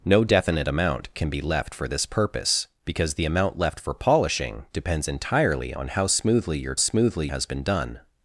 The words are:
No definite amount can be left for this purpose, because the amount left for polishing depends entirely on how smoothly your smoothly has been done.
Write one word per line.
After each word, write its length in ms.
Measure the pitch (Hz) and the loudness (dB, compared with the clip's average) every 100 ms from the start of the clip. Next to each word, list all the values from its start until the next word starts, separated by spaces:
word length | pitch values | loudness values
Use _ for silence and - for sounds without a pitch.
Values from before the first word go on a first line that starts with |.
No 200 | 90 101 | 6 4
definite 440 | 113 98 90 80 67 | 6 4 4 0 0
amount 460 | 73 87 64 - | 0 0 -2 -8
can 160 | - 80 | -4 -4
be 120 | 69 | -2
left 340 | 73 78 - | -2 -2 -2
for 120 | - 67 | -8 -6
this 200 | 71 - | -4 -2
purpose, 580 | - 104 - - - - _ | 0 0 -2 -2 -2 -4 _
because 280 | - 80 82 | -6 -2 0
the 120 | 73 | 0
amount 340 | 78 87 98 - | 0 2 0 0
left 200 | 82 - | -2 -2
for 140 | - | -8
polishing 720 | - - 151 107 - - 53 - | -2 4 4 4 -2 -4 -8 -10
depends 340 | 82 85 78 73 | -8 -2 -2 -2
entirely 680 | 71 - 135 131 69 64 | -6 0 2 2 0 -4
on 160 | 65 67 | -6 -4
how 180 | 101 95 | -2 0
smoothly 500 | - 107 117 90 76 | 2 4 2 2 -4
your 180 | 65 65 | -2 -2
smoothly 500 | - 110 117 87 76 | 0 2 2 0 -4
has 180 | 67 | -4
been 180 | - 69 | -4 -4
done. 380 | 69 95 60 57 _ _ | 0 -2 -2 -10 _ _